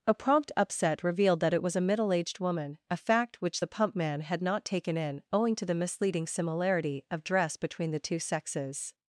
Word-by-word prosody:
A 220 - +6
prompt 290 +6 +3
upset 175 -6 +1
revealed 175 0 +4
that 165 -1 +3
it 170 - +3
was 180 0 -1
a 185 - +2
middle 205 +2 +2
aged 170 -1 0
woman, 160 -5 -3
a 175 - -1
fact 230 +5 +2
which 175 -1 -1
the 175 - -1
pump 210 +3 0
man 155 -3 -1
had 175 +2 -3
not 190 +3 0
taken 175 -3 -2
in, 145 -3 -4
owing 220 +2 +3
to 205 -3 -4
the 175 - +1
misleading 175 0 -1
similarity 165 -4 -1
of 170 -3 -5
dress 185 -5 +2
between 165 0 -4
the 155 - -2
two 165 +3 -3
sexes. 145 -4 -4
175 Hz, 210 wpm, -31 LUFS, 160-195 Hz, -, A